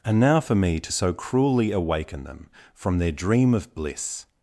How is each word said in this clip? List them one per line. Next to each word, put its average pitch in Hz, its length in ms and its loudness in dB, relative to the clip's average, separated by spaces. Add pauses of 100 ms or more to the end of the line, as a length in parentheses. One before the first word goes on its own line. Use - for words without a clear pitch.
And 107 160 2
now 143 200 4
for 127 160 0
me 87 240 2
to - 140 -8
so 92 220 -2
cruelly 127 580 0
awaken 80 520 -4
them 73 260 -16 (240)
from 92 260 -2
their 85 120 2
dream 113 420 2
of 104 220 -2
bliss! - 520 -10 (160)